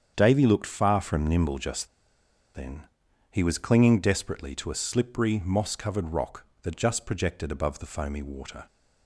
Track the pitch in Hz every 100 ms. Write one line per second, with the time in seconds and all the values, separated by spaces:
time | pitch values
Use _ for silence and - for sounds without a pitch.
0 | _ - 104 139 127 104 - - 101 101
1 | - 78 76 85 78 67 - - - _
2 | _ _ _ _ _ - 65 73 80 _
3 | _ _ _ 107 87 82 - 117 120 113
4 | 101 95 - - 69 71 - - - -
5 | 123 123 113 107 87 98 107 - 107 101
6 | 82 80 62 - _ _ 92 80 117 -
7 | - 95 90 - 76 71 73 - 80 -
8 | 73 73 69 67 - - - _ _ _